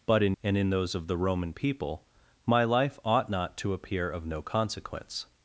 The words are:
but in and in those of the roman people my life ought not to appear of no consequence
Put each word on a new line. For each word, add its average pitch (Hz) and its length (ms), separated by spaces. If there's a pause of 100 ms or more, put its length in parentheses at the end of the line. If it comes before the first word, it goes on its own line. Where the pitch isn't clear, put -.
but 110 180
in 98 180
and 101 160
in 98 120
those 92 240
of 85 140
the 87 100
roman 90 360
people 101 520 (420)
my 120 160
life 123 400
ought 113 240
not 90 300
to 98 160
appear 90 360
of 82 140
no 80 160
consequence - 880 (200)